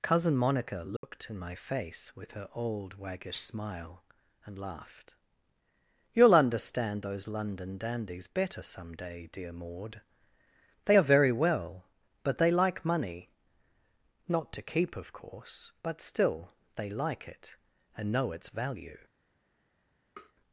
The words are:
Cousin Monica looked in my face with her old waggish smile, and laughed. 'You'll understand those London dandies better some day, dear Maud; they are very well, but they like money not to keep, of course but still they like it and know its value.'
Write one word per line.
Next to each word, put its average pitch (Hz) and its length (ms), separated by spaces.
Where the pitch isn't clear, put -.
Cousin 165 340
Monica 123 480
looked - 460
in 107 80
my 87 160
face - 600
with - 160
her 101 220
old 104 420
waggish 95 440
smile, 87 640
and 101 100
laughed. 92 560
'You'll 226 220
understand 117 720
those 98 240
London 98 500
dandies 107 480
better 185 380
some 85 320
day, 85 360
dear 87 220
Maud; 87 480
they 208 120
are 156 160
very 139 220
well, 110 520
but 139 140
they 165 120
like 180 360
money 107 440
not 165 280
to - 80
keep, - 340
of - 160
course - 640
but 165 160
still 90 540
they 104 140
like 127 380
it - 300
and 104 120
know 117 220
its 82 160
value.' 107 520